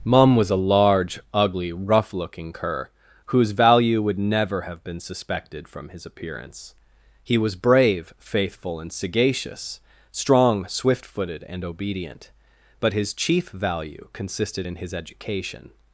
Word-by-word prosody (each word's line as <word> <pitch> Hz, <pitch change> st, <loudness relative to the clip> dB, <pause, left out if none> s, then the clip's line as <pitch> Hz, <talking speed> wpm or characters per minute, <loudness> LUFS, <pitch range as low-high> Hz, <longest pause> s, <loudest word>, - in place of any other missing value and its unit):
Mum 130 Hz, +2 st, +7 dB
was 110 Hz, -3 st, +3 dB
a 95 Hz, -, +2 dB
large, 95 Hz, -1 st, +3 dB
ugly, 95 Hz, -4 st, 0 dB
rough 105 Hz, +5 st, +1 dB
looking 85 Hz, -3 st, -8 dB
cur, -, -, -6 dB, 0.4 s
whose 120 Hz, -4 st, +3 dB
value 115 Hz, +1 st, +6 dB
would 105 Hz, -2 st, -1 dB
never 100 Hz, -1 st, 0 dB
have 85 Hz, -1 st, -12 dB
been 85 Hz, -1 st, -10 dB
suspected -, -, -8 dB
from -, -, -14 dB
his -, -, -16 dB
appearance. -, -, -12 dB, 0.5 s
He 120 Hz, -, +1 dB
was 110 Hz, -4 st, 0 dB
brave, 120 Hz, -5 st, +4 dB
faithful, 90 Hz, -3 st, -4 dB
and 80 Hz, +1 st, -12 dB
sagacious; 120 Hz, +7 st, -1 dB, 0.3 s
strong, 125 Hz, -8 st, +3 dB
swift 130 Hz, +3 st, 0 dB
footed, 90 Hz, -6 st, -7 dB
and 90 Hz, +1 st, -9 dB
obedient. 90 Hz, +1 st, -8 dB, 0.5 s
But 110 Hz, -2 st, +1 dB
his 105 Hz, -1 st, -1 dB
chief 175 Hz, +9 st, 0 dB
value 85 Hz, -6 st, -6 dB
consisted 95 Hz, -1 st, -5 dB
in 90 Hz, 0 st, -8 dB
his 90 Hz, 0 st, -11 dB
education. 95 Hz, +4 st, -8 dB
100 Hz, 140 wpm, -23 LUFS, 90-110 Hz, 0.5 s, Mum